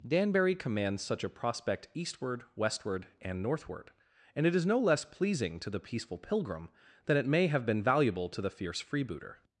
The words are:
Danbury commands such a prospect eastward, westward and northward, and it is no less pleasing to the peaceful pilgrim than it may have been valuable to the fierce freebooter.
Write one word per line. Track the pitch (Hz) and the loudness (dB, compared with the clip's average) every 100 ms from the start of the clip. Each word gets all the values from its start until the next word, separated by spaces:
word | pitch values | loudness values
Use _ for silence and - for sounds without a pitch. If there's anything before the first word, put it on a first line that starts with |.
| 117 | 2
Danbury | 165 208 190 185 | 2 4 4 4
commands | 185 127 104 101 101 | 0 -2 0 0 -2
such | - 113 | -2 -2
a | 98 | -2
prospect | - 120 117 - 98 - | -4 -4 -2 -2 -4 -4
eastward, | 156 170 - 131 123 - | -8 -8 -6 -6 -6 -10
westward | - 107 - 104 95 - _ | -2 0 0 -4 -4 -6 _
and | 95 92 | -6 -2
northward, | 104 151 - - - _ _ _ - | -2 -2 -6 -14 -14 _ _ _ -10
and | - 165 | 0 2
it | |
is | 180 | 4
no | 170 240 | 2 2
less | 214 151 | 4 2
pleasing | - - 196 175 92 85 | 0 -2 0 0 -2 -4
to | - | -6
the | 98 | -8
peaceful | - 110 - 87 | -6 -8 -6 -10
pilgrim | - 214 131 82 82 _ - - | -2 -2 -2 -6 -10 _ -20 -12
than | - 143 | 0 2
it | 135 | 4
may | 160 180 | 2 4
have | 147 117 | 2 2
been | 107 | 2
valuable | 107 139 131 92 90 | 4 4 4 2 -4
to | - | -4
the | 98 | -4
fierce | - 90 - | -4 -6 -6
freebooter. | - 143 123 78 - - _ _ | -4 -4 -2 -6 -10 -16 _ _